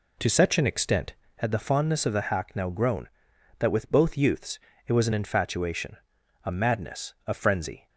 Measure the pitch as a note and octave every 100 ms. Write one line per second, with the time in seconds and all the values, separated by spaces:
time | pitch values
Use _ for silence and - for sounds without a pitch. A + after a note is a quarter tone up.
0 | _ - A#2 - F#3+ - - - - F#2+
1 | - - _ - A2+ G#2+ - C#3 D#3 D#3
2 | C3 G#2 - G2 - G#2+ F#2 F2+ B2 F#2
3 | A#1 _ _ _ _ - A#2 G2+ - C#3
4 | E3 - C#3 D#2+ - - _ _ - A#2
5 | A2+ G#2+ G2+ G#2+ F2+ F2+ F2 E2 - -
6 | _ _ _ _ - F2+ A2+ B2 F2 -
7 | - _ - - A2 F2+ D#2 G1+ _